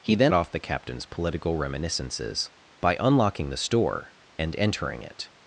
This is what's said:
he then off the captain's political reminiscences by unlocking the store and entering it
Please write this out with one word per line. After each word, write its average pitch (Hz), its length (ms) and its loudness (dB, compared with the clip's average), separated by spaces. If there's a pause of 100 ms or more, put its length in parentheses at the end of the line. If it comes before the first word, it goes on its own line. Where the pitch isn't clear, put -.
he 110 140 4
then 127 180 6
off 85 180 2
the 80 80 -4
captain's 62 480 -6
political 82 500 -2
reminiscences 69 920 -4 (300)
by 87 180 2
unlocking 110 520 2
the 69 60 -6
store 87 580 0 (220)
and 80 200 -2
entering 76 460 -2
it - 280 -14 (160)